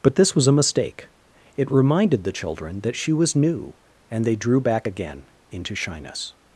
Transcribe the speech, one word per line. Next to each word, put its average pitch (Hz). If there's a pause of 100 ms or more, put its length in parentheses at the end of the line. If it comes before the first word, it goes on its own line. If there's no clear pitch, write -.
But 131
this 190
was 135
a 135
mistake. - (480)
It 135
reminded 139
the 95
children 85
that 113
she -
was 156
new, 147 (340)
and 113
they 113
drew 120
back 117
again 82 (280)
into 92
shyness. - (200)